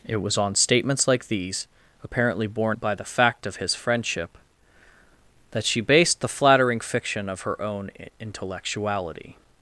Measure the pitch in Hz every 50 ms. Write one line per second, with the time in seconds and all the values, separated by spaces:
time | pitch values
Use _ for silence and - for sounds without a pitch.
0 | - - 113 107 92 101 - 107 101 101 98 - - - 123 123 - 127 139 131
1 | - - 131 120 - - 113 98 90 92 95 - - _ _ _ _ _ _ _
2 | - - - 127 120 120 90 87 110 104 107 113 110 110 107 113 - 107 101 92
3 | 101 - - - 120 120 117 _ - 104 - - 98 90 - - - 120 120 120
4 | 117 - - - 82 - - - _ _ _ _ _ _ _ - - - - _
5 | _ _ _ _ _ _ _ - _ _ - 113 - - - 123 104 - 139 160
6 | 175 - - _ - 123 - - 143 139 135 131 131 123 117 113 - - - 120
7 | - - - 107 101 98 95 - - 107 95 - - 107 104 101 98 95 - -
8 | 98 - _ _ 110 107 101 - 101 95 92 87 - - - - 104 104 101 101
9 | 90 80 76 - - - - - _ _ _ _